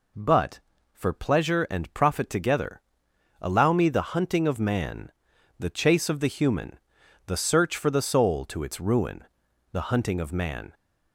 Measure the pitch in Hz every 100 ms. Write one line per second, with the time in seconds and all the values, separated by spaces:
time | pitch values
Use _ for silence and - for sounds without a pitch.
0 | _ - 107 151 71 - _ _ _ _
1 | 95 - - 147 160 170 - 92 78 -
2 | 147 - 127 104 104 139 80 - _ _
3 | _ _ _ _ - 98 147 175 170 117
4 | - 170 180 175 156 120 104 101 69 55
5 | 55 _ _ _ _ _ 87 - 151 170
6 | - 147 143 - 143 92 - - _ _
7 | _ _ - 90 - 156 170 - 151 139
8 | - 139 110 73 67 85 69 - 90 120
9 | 67 50 - _ _ _ _ 92 - 123
10 | 113 90 78 87 85 64 50 _ _ _
11 | _